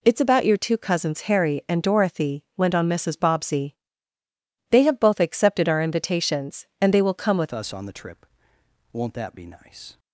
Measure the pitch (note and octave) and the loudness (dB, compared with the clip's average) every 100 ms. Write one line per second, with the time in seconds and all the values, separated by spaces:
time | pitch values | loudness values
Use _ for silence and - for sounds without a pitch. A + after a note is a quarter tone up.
0 | A#3 A#3 B3+ B3+ A3 G3+ - A3+ - F3 | 2 2 2 2 2 0 0 -4 0 -2
1 | D#3+ D#3 - G3+ D#3+ C#3+ - E3+ F#3+ G#3 | -2 -6 -2 0 0 -2 -2 -2 0 0
2 | F#3 - D3 C#3+ _ - F#3 F3 E3+ E3+ | 0 -2 -4 -6 _ -2 0 0 0 -2
3 | - D#3 E3+ D#3+ - C#3+ C#3 _ _ _ | -4 -2 0 0 -2 -6 -6 _ _ _
4 | _ _ _ _ _ _ _ A#3+ C#4+ C4+ | _ _ _ _ _ _ _ 4 4 4
5 | G#3+ G#3 E3+ - G3+ - E3+ D#3 D#3+ E3 | 2 4 -2 2 2 2 0 2 0 -2
6 | - F3 - D3 C#3 - - _ G3 G3+ | -2 -4 -2 -4 -6 -14 -20 _ 2 4
7 | G3 F#3 G#3+ F#3+ D#3+ A#2 G#2 F#2+ G2 - | 2 0 -2 0 -2 -6 -8 -10 -12 -12
8 | F#2+ E2+ _ _ _ _ _ _ _ A#2 | -16 -18 _ _ _ _ _ _ _ -6
9 | A#2+ A#2+ G#2+ - F2 E2 - - - _ | -6 -6 -10 -12 -18 -18 -20 -20 -20 _
10 | _ | _